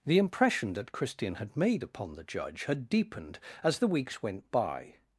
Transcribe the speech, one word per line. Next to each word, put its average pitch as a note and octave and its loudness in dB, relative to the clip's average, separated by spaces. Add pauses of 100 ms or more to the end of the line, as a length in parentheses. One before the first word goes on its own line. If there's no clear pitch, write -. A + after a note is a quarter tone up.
The D#3 6
impression G3 4
that G2+ -6
Christian G#2 -4
had G#2+ -6
made F#3 2
upon F2+ -8
the E2 -12
judge D#2+ -6
had C#3+ -2
deepened E2+ 0 (240)
as D#3+ 2
the A#3+ 4
weeks D3+ 0
went G2 -4
by. D2+ -2 (220)